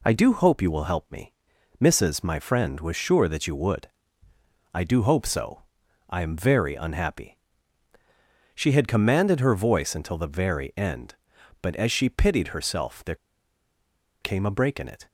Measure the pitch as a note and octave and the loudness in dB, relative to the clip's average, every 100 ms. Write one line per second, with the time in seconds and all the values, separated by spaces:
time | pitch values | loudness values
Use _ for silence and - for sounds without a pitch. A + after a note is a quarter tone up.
0 | A#2+ A2+ B3 A#3 F3+ C#3+ F2+ D#2 D2+ E2+ | 2 4 4 6 4 4 0 0 -2 -4
1 | _ - - _ _ _ _ _ D3+ E3 | _ -16 -16 _ _ _ _ _ 2 4
2 | F2 D2 F2+ D#2 - B2 E2+ C#2 E2 E2 | 0 0 -4 -4 -2 0 0 -4 -6 -6
3 | - F3 F2+ D#2 - C#2+ F2+ F2+ - _ | 0 2 2 0 -6 -2 -2 -4 -8 _
4 | _ _ _ _ _ _ _ E2+ F2 B2 | _ _ _ _ _ _ _ -6 0 2
5 | G#2+ D3+ - - - - _ _ _ _ | 4 0 0 -6 -6 -12 _ _ _ _
6 | _ F2+ E2 D#2+ A2 C3+ D2 D2 D#2+ D#2 | _ -6 -4 0 2 2 2 -4 -6 -4
7 | D#2+ - A#1 _ _ _ _ _ _ _ | -6 -6 -20 _ _ _ _ _ _ _
8 | _ _ _ _ _ - D3+ C#3 B2+ A2+ | _ _ _ _ _ -2 2 2 2 2
9 | G#2+ D3 G3 D#3+ C3 G2 A2+ F#2+ C#2+ D#2 | 4 4 2 2 2 2 2 0 0 -8
10 | - E2 D#2+ D2 F#2 D2+ C2+ - G2 C2+ | -6 -6 -4 -2 -2 -2 -6 -4 -4 -6
11 | - - _ _ - _ F#2 - A2+ - | -12 -20 _ _ -20 _ -6 -2 -2 0
12 | B2+ - G#2 A2 D#2 D#2+ - E2+ C2 - | -2 2 2 2 -2 -6 -6 -6 -6 -10
13 | - D#2+ _ _ _ _ _ _ _ _ | -10 -10 _ _ _ _ _ _ _ _
14 | _ _ - F#2+ G#2 G2+ C3 - - - | _ _ -6 -2 -2 0 -2 -2 -14 -14
15 | - | -20